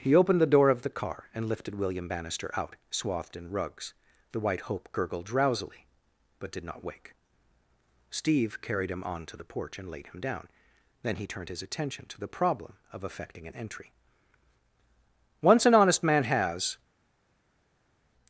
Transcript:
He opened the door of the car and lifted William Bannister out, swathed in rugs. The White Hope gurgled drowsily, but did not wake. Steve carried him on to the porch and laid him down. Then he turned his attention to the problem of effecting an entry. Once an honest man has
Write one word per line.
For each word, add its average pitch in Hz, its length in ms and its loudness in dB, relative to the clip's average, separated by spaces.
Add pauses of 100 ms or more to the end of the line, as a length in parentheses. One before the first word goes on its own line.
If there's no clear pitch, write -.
He 135 140 4
opened 180 260 6
the 160 60 6
door 139 240 8
of 123 100 0
the - 80 -4
car - 420 -6
and 113 160 -4
lifted 107 280 -4
William 92 320 -2
Bannister 85 500 -6
out, 82 180 -6 (140)
swathed 90 480 -6
in 85 140 -12
rugs. 90 420 -6 (380)
The 117 80 -4
White 101 220 0
Hope - 300 -8
gurgled 90 360 -4
drowsily, 123 580 -2 (540)
but 95 120 -10
did 87 120 -10
not 82 200 -12
wake. - 300 -12 (960)
Steve 131 540 0
carried 95 260 -4
him 90 140 -6
on 85 240 -8
to - 100 -16
the - 60 -16
porch - 340 -10
and 95 140 -12
laid 71 160 -12
him - 120 -16
down. 117 280 -8 (560)
Then 107 140 -2
he 98 100 -8
turned 90 220 -10
his 90 120 -8
attention - 480 -8
to - 100 -14
the 101 80 -8
problem 165 460 -2 (180)
of 95 120 -10
effecting 87 420 -10
an 82 100 -12
entry. - 360 -12 (1500)
Once 220 280 8
an 233 80 10
honest 190 260 8
man 151 220 4
has 95 540 0 (1500)